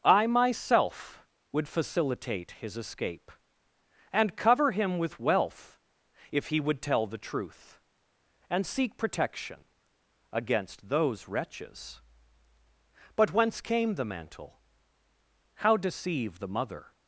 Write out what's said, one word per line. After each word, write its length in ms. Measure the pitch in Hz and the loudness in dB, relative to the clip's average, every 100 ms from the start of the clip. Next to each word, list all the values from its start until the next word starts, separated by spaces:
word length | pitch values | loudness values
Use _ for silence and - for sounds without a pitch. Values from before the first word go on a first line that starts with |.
I 220 | 143 196 | 8 6
myself 1000 | 226 240 247 240 - 226 101 - - - _ _ _ | 6 4 2 0 4 4 4 -4 -18 -20 _ _ _
would 180 | 147 147 | -4 -2
facilitate 920 | 175 - 185 143 123 - 98 87 - | -2 0 0 0 -2 -4 -6 -6 -10
his 140 | 110 | -8
escape, 560 | 101 110 - 104 85 - - _ _ _ _ _ _ _ | -8 -10 -6 -6 -6 -16 -20 _ _ _ _ _ _ _
and 240 | 202 220 | 0 0
cover 360 | - 220 247 285 | 2 4 6 4
him 260 | 185 196 180 | 2 -2 0
with 220 | 165 - | -4 0
wealth 600 | 123 180 113 - - _ _ _ _ _ - | 2 2 2 -4 -20 _ _ _ _ _ -4
if 180 | 143 - | -4 0
he 120 | 156 | -2
would 200 | 143 139 | 0 -2
tell 260 | 147 127 110 | 0 0 0
the 120 | 107 | -6
truth 600 | - 139 92 - - - _ _ _ _ _ _ _ | -6 -6 -6 -12 -20 -20 _ _ _ _ _ _ _
and 140 | 185 | -4
seek 320 | 185 - 247 - | -2 -2 -4 -2
protection 680 | 226 - 135 - - 78 _ _ _ _ _ _ _ | -6 -2 -4 -4 -14 -16 _ _ _ _ _ _ _
against 560 | 113 113 113 95 - 101 | -6 0 -2 -2 -14 -4
those 400 | 143 151 107 - | 0 0 -2 -4
wretches. 720 | 104 165 - - - - - - _ _ _ _ _ _ _ _ _ - | -6 -6 -12 -16 -16 -18 -18 -20 _ _ _ _ _ _ _ _ _ -8
But 180 | - 214 | 2 4
whence 280 | 190 226 - | 4 2 0
came 360 | - 233 226 165 | -2 0 0 -2
the 100 | 110 | -4
mantle? 560 | 90 78 - 76 _ _ _ _ _ _ _ _ _ _ | -6 -10 -16 -16 _ _ _ _ _ _ _ _ _ _
How 220 | - 214 220 | 0 2 4
deceive 640 | 175 - 185 156 110 85 | 2 -4 -4 -2 -4 -6
the 100 | 95 | -6
mother?" 440 | 104 123 87 - _ | -4 -4 -8 -16 _